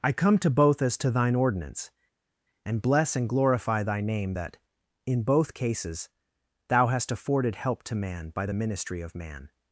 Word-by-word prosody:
I - - +3
come 200 +8 +4
to 175 -2 +2
both 145 +1 +5
as 125 -3 +1
to 135 - 0
thine 120 0 +2
ordinance, 105 - -2 0.7
and 110 +1 -3
bless 145 +5 +2
and 120 -3 -1
glorify 125 -4 +2
thy 105 0 -2
name 105 -3 -3
that, 90 -2 -8 0.5
in 125 -3 0
both 140 +3 +2
cases, 100 -9 -4 0.6
thou 125 0 +5
hast 125 0 -1
afforded 125 -2 -1
help 125 +3 -3
to 115 - -6
man 90 -6 -6
by 95 +4 -4
the 100 +1 -4
ministry 100 -4 -4
of 85 0 -12
man. 75 -4 -13
115 Hz, 180 wpm, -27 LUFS, 95-130 Hz, 0.7 s, both